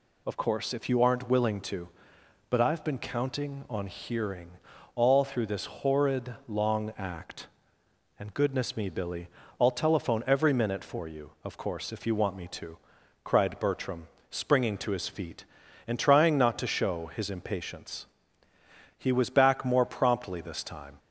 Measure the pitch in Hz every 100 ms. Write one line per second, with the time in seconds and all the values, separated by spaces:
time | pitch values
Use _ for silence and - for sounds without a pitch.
0 | _ _ - - - 110 - 117 - 123
1 | 123 127 113 127 120 101 - 92 85 _
2 | - - _ _ _ 120 120 160 156 135
3 | - 120 131 147 143 139 - 110 98 -
4 | - 117 104 92 87 87 - - - -
5 | 123 135 135 - 107 101 - - 139 139
6 | 143 131 123 113 - 104 107 107 107 -
7 | 95 82 - - - _ _ _ _ _
8 | _ _ 104 117 143 131 120 - 98 87
9 | 87 87 87 - - _ 123 - 156 160
10 | - 113 127 139 151 131 107 98 - 117
11 | 82 78 76 _ 101 - 104 85 - -
12 | 117 107 101 95 87 - 82 82 _ _
13 | _ _ - 110 95 - 104 92 - 85
14 | 82 _ _ - - 135 120 101 - 95
15 | - - 85 - - - - - - 120
16 | - 143 165 147 120 117 123 - 107 85
17 | 82 - 101 92 - 92 - 80 78 -
18 | - _ _ _ _ _ _ - - _
19 | 131 127 120 - 135 131 131 127 123 -
20 | 127 120 - 87 80 78 - 80 71 73
21 | _